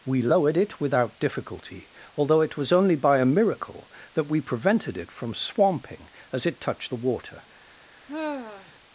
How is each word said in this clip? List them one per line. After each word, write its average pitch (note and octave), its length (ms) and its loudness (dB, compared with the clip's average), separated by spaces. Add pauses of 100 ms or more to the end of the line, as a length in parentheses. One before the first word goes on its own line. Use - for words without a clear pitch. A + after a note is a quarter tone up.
We C3 200 0
lowered D3+ 340 2
it G3+ 220 0
without B2+ 400 0
difficulty, G2+ 680 -6 (300)
although D3+ 240 4
it D#3 160 -2
was C#3 140 -2
only F3+ 240 6
by C#3 240 4
a C3 60 4
miracle E3 680 0 (240)
that D3+ 160 -2
we D#3 100 2
prevented B2 560 0
it F2 140 -10
from A2+ 240 -10
swamping - 760 -2 (220)
as C3+ 160 -4
it D#3+ 120 -4
touched - 320 -6
the A#2+ 140 -6
water. B2 400 -6 (1500)